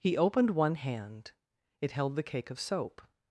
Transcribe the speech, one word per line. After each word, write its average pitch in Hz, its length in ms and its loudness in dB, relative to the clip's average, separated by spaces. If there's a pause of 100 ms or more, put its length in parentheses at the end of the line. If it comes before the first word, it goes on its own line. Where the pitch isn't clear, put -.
He 180 160 2
opened 202 320 4
one 156 240 2
hand; 110 600 -6 (460)
it 143 120 -2
held 139 240 -2
the 151 80 0
cake - 260 -6
of 127 100 -10
soap. - 440 -4 (260)